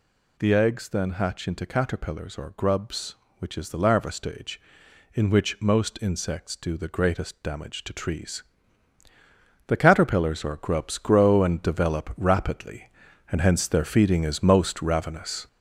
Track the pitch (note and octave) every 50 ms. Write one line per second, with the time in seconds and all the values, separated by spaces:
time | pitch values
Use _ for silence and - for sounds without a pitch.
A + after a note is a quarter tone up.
0 | _ _ _ _ _ _ _ _ A2 G#2 G#2 G#2 A2 A2+ A#2+ B2 - - - G#2
1 | F#2+ F#2+ F2+ F2 G2+ F2 - - - G2 F2 - F#2 - - C3 C3 - - -
2 | - - D#2 D#2+ D#2+ F#2 - - C#2+ D#2 - - F#2+ F#2+ G2 G2 G#2 A2+ - -
3 | - - - _ _ _ _ _ - - - - - - - D2+ F#2+ A2 A#2 G2+
4 | - - - - - - - - - - - - _ _ _ _ _ - _ _
5 | _ _ _ A2 G#2+ G2 G#2 G#2 F#2+ - - _ G#2+ G#2 G#2 A2 G#2+ - _ -
6 | - G2 E2+ - - - E2 E2 _ - - _ - F2+ E2 E2+ F#2 D#2+ - -
7 | F2+ F2+ E2 - D#2 - - _ - D#2 D2+ D2 D#2 - - - _ - - -
8 | - - E2 D#2 - - - - - _ _ _ _ _ _ _ _ _ _ _
9 | _ - _ _ _ _ _ _ _ _ _ _ _ - A#2 - - D#3+ F#3+ G#3
10 | E3+ - A2 F#2 E2 D#2+ D#2+ - - D#2 D2+ - - - E2+ D#2 - - - -
11 | - - G#2+ G#2 G2+ G2+ G2+ G2+ F#2+ F2+ E2+ E2+ - F#2 D#2+ F2+ E2+ E2 D#2 D#2
12 | - - - - F#2 F2+ F#2 F#2 - - - _ - - - - - _ _ _
13 | - - _ _ _ - - E2 D#2+ F#2+ F2 E2 - - - E2 - - - A2+
14 | G#2 F#2+ F#2 E2+ D#2+ D2+ D2+ - - F#2 F#2+ F#2+ E2+ - - - D#2+ D#2+ E2 D#2+
15 | D2+ D#2 D#2 D#2+ - - - - - _ _ _